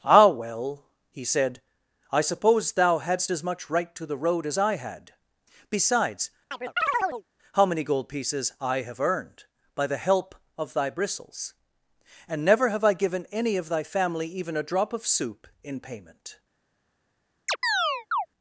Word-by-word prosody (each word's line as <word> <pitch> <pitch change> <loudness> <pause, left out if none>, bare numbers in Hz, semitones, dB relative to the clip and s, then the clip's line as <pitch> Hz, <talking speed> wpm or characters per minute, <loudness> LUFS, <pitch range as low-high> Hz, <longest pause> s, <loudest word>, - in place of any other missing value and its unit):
'Ah, 210 +1 +11
well!' 135 - -4 0.3
he 130 -3 -12
said, 130 0 +1 0.5
'I 145 +2 +4
suppose 210 +8 +3
thou 175 -3 +4
hadst 180 +2 0
as 175 -3 -2
much 180 -4 -6
right 170 +1 -1
to 160 - -9
the 145 -2 -5
road 170 +2 0
as 150 +6 -1
I 205 +1 +2
had. - - -12 0.6
Besides, 225 +4 +2 1.2
how 200 0 +7
many 170 -4 -2
gold 135 -4 -2
pieces 140 -2 -2
I 130 0 -1
have 120 -1 -12
earned - - -2 0.3
by 140 0 -1
the 140 -1 -3
help 190 0 +1 0.2
of 155 -2 -6
thy 140 - 0
bristles, 200 +6 -4 0.7
and 155 -2 -5
never 225 +7 +6
have 215 +1 -3
I 210 -1 +7
given 185 -1 -2
any 225 -1 -1
of 175 -3 -4
thy 160 -2 -1
family 165 -1 -2
even 170 -3 -6
a 150 - -1
drop 190 +5 -1
of 230 0 -5
soup 110 -3 +1 0.2
in 140 -3 -8
payment.' 425 - -15
170 Hz, 155 wpm, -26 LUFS, 145-195 Hz, 1.2 s, Ah